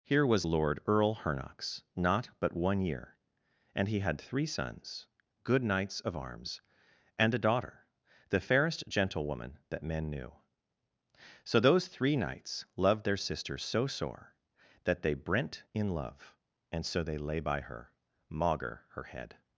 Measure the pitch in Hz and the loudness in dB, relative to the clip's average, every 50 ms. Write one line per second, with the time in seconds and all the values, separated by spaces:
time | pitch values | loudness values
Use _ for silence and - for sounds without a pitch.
0 | _ - 139 147 147 127 113 98 82 82 82 80 78 73 73 - _ - 107 107 | _ 2 4 4 6 6 4 4 4 2 2 4 4 2 0 0 _ 2 4 4
1 | 107 107 110 - - 87 71 67 65 - - - - - - - _ _ _ 90 | 4 2 2 0 -2 -2 -2 -2 -6 -10 -12 -12 -10 -10 -10 -12 _ _ _ 0
2 | 87 90 95 110 113 - _ _ 95 85 - 87 85 95 101 98 95 87 71 60 | 2 2 2 2 0 -6 _ _ -2 -2 0 0 0 2 2 2 0 0 -2 -4
3 | 62 - _ _ _ _ _ _ _ _ _ _ _ _ _ - 101 104 110 101 | -8 -14 _ _ _ _ _ _ _ _ _ _ _ _ _ 0 0 2 0 0
4 | 95 95 76 71 - - 120 135 156 151 - - 67 60 57 - - - - - | 0 0 -2 -2 -6 -6 -2 -2 -2 -2 -4 -6 -6 -6 -8 -12 -14 -14 -14 -14
5 | - _ _ _ _ _ _ _ _ - 120 135 127 107 98 95 95 98 - - | -16 _ _ _ _ _ _ _ _ 2 2 2 4 2 0 0 0 -4 -8 -6
6 | - 117 87 78 65 64 60 58 60 - - - _ _ _ _ _ _ _ _ | -6 -6 -6 -4 -8 -8 -10 -12 -12 -12 -12 -14 _ _ _ _ _ _ _ _
7 | _ _ _ - 110 113 117 117 101 107 113 127 - - - - _ _ _ _ | _ _ _ 2 2 2 2 2 2 2 2 2 -2 -6 -16 -20 _ _ _ _
8 | _ _ - _ _ _ - 92 - - 127 135 151 165 156 - - - - 104 | _ _ -20 _ _ _ -2 -2 2 2 2 2 2 0 -2 -6 -10 -2 0 0
9 | 95 95 - 85 76 73 71 60 58 65 76 - _ _ 80 78 78 80 80 78 | 0 0 0 -4 -2 -2 -4 -4 -6 -12 -14 -16 _ _ -8 -6 -4 -2 -2 -2
10 | 80 78 73 69 64 - - - _ _ _ _ _ _ _ _ _ _ _ _ | -2 -2 -4 -6 -8 -12 -14 -20 _ _ _ _ _ _ _ _ _ _ _ _
11 | _ _ _ _ - - - - _ - - 117 107 131 170 185 180 - - - | _ _ _ _ -20 -20 -20 -20 _ 2 2 6 6 8 6 6 2 -2 -4 0
12 | 127 139 151 135 95 65 64 - _ - - - - _ _ - 92 95 110 107 | 0 2 2 2 0 -2 -4 -8 _ -12 -12 -12 -12 _ _ 4 4 4 4 4
13 | 107 107 101 92 - - 80 76 - - 69 69 - - - 107 131 139 - - | 2 0 0 0 -2 -6 -6 -6 -6 -8 -8 -8 -6 -2 0 0 0 0 -2 -4
14 | 80 65 53 - - - _ _ _ _ _ _ _ _ _ _ _ 90 87 - | -6 -6 -6 -12 -18 -20 _ _ _ _ _ _ _ _ _ _ _ 0 0 2
15 | - 80 73 67 - - 90 113 151 151 - - - _ - 110 104 101 87 78 | 2 0 0 0 0 0 0 0 0 -2 -10 -14 -16 _ -4 -2 -2 0 -2 -4
16 | 67 57 - - - - _ _ _ _ _ _ _ _ - 82 80 - - 90 | -4 -8 -10 -14 -20 -20 _ _ _ _ _ _ _ _ -6 -4 -4 -2 -2 -2
17 | 80 78 76 73 73 73 78 82 76 76 71 71 65 65 60 58 60 _ _ _ | -2 0 -4 -4 -4 -2 -4 -2 -2 -2 -2 -4 -4 -8 -12 -14 -14 _ _ _
18 | _ _ _ _ _ _ 80 78 85 85 80 71 65 58 55 - _ _ - 69 | _ _ _ _ _ _ -2 0 2 2 2 0 -2 -8 -8 -10 _ _ -12 -12
19 | 65 - - 65 60 57 - _ _ _ _ | -12 -10 -10 -12 -12 -12 -16 _ _ _ _